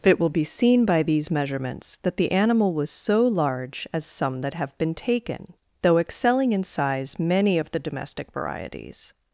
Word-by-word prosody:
It 190 Hz, -2 st, +6 dB
will 170 Hz, -, +3 dB
be 160 Hz, 0 st, 0 dB
seen 240 Hz, +10 st, +4 dB
by 170 Hz, -6 st, +3 dB
these 155 Hz, -1 st, 0 dB
measurements 135 Hz, -4 st, -4 dB
that 180 Hz, -, -2 dB
the 180 Hz, -, +1 dB
animal 210 Hz, 0 st, +3 dB
was 150 Hz, -1 st, -2 dB
so 220 Hz, +7 st, +3 dB
large 140 Hz, -, -2 dB
as 160 Hz, -2 st, -3 dB
some 135 Hz, -4 st, -3 dB
that 140 Hz, 0 st, -5 dB
have 140 Hz, -1 st, -6 dB
been 160 Hz, 0 st, -2 dB
taken, 220 Hz, -3 st, -4 dB, 0.3 s
though 170 Hz, -2 st, +6 dB
excelling 245 Hz, +8 st, +2 dB
in 195 Hz, -2 st, 0 dB
size 140 Hz, -5 st, -2 dB
many 180 Hz, +2 st, +3 dB
of 155 Hz, -1 st, -3 dB
the 165 Hz, -, -2 dB
domestic 145 Hz, -2 st, -8 dB
varieties. -, -, -9 dB
165 Hz, 180 wpm, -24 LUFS, 145-195 Hz, 0.3 s, It